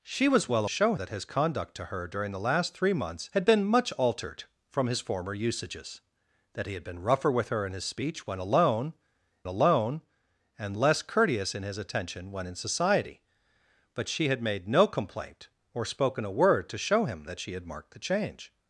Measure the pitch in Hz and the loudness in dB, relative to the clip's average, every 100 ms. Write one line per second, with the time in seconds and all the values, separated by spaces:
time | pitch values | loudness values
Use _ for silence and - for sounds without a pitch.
0 | - - 277 269 - 117 104 - 214 180 | -10 0 4 4 4 2 2 2 2 2
1 | 92 107 - 151 160 127 82 - - 95 | -4 -6 -4 0 0 0 -6 -8 -6 -6
2 | 87 98 104 98 110 160 170 - 190 175 | -4 -4 -4 -2 0 0 -2 -2 0 0
3 | 87 87 - 202 190 220 202 240 254 - | -2 -6 -4 2 4 4 6 2 2 2
4 | 127 113 85 - - _ _ - 123 120 | 2 2 -8 -10 -18 _ _ -2 0 -2
5 | - 95 90 101 117 110 90 82 - - | -2 -4 -4 -2 -2 -2 -8 -12 -12 -16
6 | _ _ _ _ _ - 104 95 90 87 | _ _ _ _ _ -8 -6 -6 -8 -4
7 | 98 135 156 123 113 113 98 92 - - | 0 2 2 2 0 -2 -2 -4 -6 -4
8 | 139 170 - 95 92 139 165 110 147 - | -6 -6 -8 -6 2 4 4 2 -4 -8
9 | _ _ _ _ 90 95 156 147 110 156 | _ _ _ _ -8 2 4 4 2 -4
10 | _ _ _ _ _ - 104 101 139 156 | _ _ _ _ _ -10 -6 2 4 4
11 | - 220 220 113 95 104 98 101 101 117 | 0 2 2 2 -2 -4 -6 -6 -4 -4
12 | 87 - 92 98 90 87 98 - 175 196 | -4 -8 -8 -6 -6 -8 -6 -2 2 2
13 | 85 71 _ _ _ _ _ _ _ - | 0 -12 _ _ _ _ _ _ _ -6
14 | 113 - 151 127 117 101 90 139 208 - | -6 0 0 2 0 -2 2 6 6 2
15 | 101 - 76 - - _ _ 120 110 - | -4 -8 -12 -14 -20 _ _ -6 -4 0
16 | 135 131 104 101 190 123 87 107 - 214 | 0 0 -4 2 4 4 0 -8 2 2
17 | 180 82 76 87 - 92 87 78 - - | 2 -4 -8 -10 -6 -8 -8 -12 -12 -14
18 | - 196 156 - - _ | -4 -2 -2 -8 -18 _